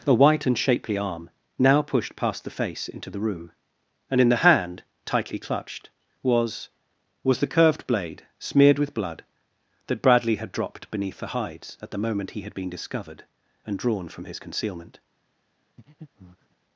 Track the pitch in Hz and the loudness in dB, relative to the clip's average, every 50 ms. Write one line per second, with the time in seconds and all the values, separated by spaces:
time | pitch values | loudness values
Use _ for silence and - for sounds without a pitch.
0 | - 147 127 113 135 151 156 147 - 131 123 - - - 123 123 - - 104 98 | 4 4 6 8 8 6 6 4 0 0 0 2 2 2 0 0 0 -4 -2 -2
1 | 101 98 87 85 85 85 _ _ _ _ _ - 127 131 139 147 143 - - 123 | -2 -4 -4 -6 -10 -16 _ _ _ _ _ 4 4 6 6 4 2 0 -2 -2
2 | - - - - 123 110 101 - _ - - - 120 92 82 - - - - - | -2 -4 -6 -4 -4 -2 -2 -4 _ -12 -6 -4 -6 -6 -6 -8 -10 -10 -12 -12
3 | - - 90 98 104 110 95 82 85 87 _ _ _ _ _ _ _ _ _ _ | -12 -10 -8 -4 -4 -4 -4 -6 -10 -14 _ _ _ _ _ _ _ _ _ _
4 | _ _ 135 127 127 117 120 117 - 180 156 107 90 87 90 - _ _ _ _ | _ _ 2 4 4 4 4 6 6 6 6 4 2 -4 -10 -12 _ _ _ _
5 | _ - - 120 104 - - - - - 127 95 - - - - - - _ _ | _ -2 -2 -2 -2 -2 -8 -10 -4 -4 -4 -4 -4 -10 -16 -16 -16 -20 _ _
6 | _ _ _ _ - 131 120 117 117 113 104 - - - _ _ _ _ _ _ | _ _ _ _ 0 2 2 2 2 0 -6 -12 -16 -18 _ _ _ _ _ _
7 | _ _ _ _ _ 131 127 - 151 139 - 165 165 160 151 - - - 120 101 | _ _ _ _ _ 0 0 0 0 0 4 4 4 4 4 0 -2 -2 -2 -2
8 | 90 82 80 - - _ _ _ - - - 139 143 143 135 143 147 143 - 110 | -2 -6 -10 -12 -18 _ _ _ -14 0 6 6 8 8 6 4 0 -2 -2 -4
9 | 95 87 82 - - _ _ _ _ _ _ _ _ _ _ _ _ - 123 113 | -4 -4 -6 -10 -14 _ _ _ _ _ _ _ _ _ _ _ _ -6 -6 2
10 | - 131 123 123 117 117 110 98 110 95 - - 104 - _ - - _ - 101 | 4 4 4 6 4 0 -2 -2 -4 -8 -4 -6 -6 -6 _ -16 -12 _ -6 -4
11 | 101 95 - - 120 - - 127 110 90 80 85 - - - _ - - - 101 | -4 -4 -6 -8 -12 -6 -6 -6 -6 -6 -8 -14 -16 -18 -16 _ -14 -8 -6 -4
12 | 107 113 110 101 98 92 - 107 90 104 - 98 92 90 87 85 - - - 117 | -2 -2 -2 -2 -4 -6 -8 -8 -10 -8 -8 -6 -6 -6 -8 -10 -10 -8 -8 -8
13 | 98 78 78 - - _ _ _ _ _ _ _ _ 110 101 95 - 123 110 95 | -8 -10 -16 -18 -20 _ _ _ _ _ _ _ _ -8 -6 -2 -2 -2 -2 -2
14 | 87 82 - - - 87 87 - - 87 - - - 104 92 85 80 - - - | -4 -8 -10 -12 -12 -12 -12 -12 -14 -10 -8 -6 -6 -6 -6 -8 -14 -16 -20 -20
15 | _ _ _ _ _ _ _ _ _ _ _ _ _ _ _ - - _ 151 _ | _ _ _ _ _ _ _ _ _ _ _ _ _ _ _ -20 -20 _ -20 _
16 | 156 _ _ _ 95 90 92 _ _ _ _ _ _ _ _ | -20 _ _ _ -20 -20 -20 _ _ _ _ _ _ _ _